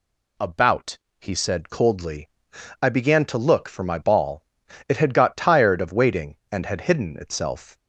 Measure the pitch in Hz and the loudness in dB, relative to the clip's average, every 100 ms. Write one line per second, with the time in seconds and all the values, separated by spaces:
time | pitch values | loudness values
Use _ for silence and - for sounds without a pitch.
0 | _ _ _ _ 101 82 123 87 - - | _ _ _ _ -8 2 2 2 -4 -18
1 | _ _ - 90 - 87 80 - 117 98 | _ _ -8 -6 -2 -4 -4 2 2 2
2 | 82 76 - _ _ - - - 131 123 | -6 -10 -14 _ _ -20 -20 -4 -2 0
3 | 123 156 143 123 135 127 - - 92 82 | 2 2 2 -2 2 2 0 -8 -6 -2
4 | 98 104 71 73 _ _ _ - - 135 | 2 2 0 -10 _ _ _ -20 -6 0
5 | 151 135 123 - - 160 107 90 90 98 | 2 4 2 2 2 4 4 2 -2 0
6 | 127 90 73 - _ 101 85 98 - 165 | 0 0 -8 -16 _ -8 -6 -6 -2 -2
7 | 90 - 87 - 73 62 - _ | -2 -10 -12 -8 -6 -8 -14 _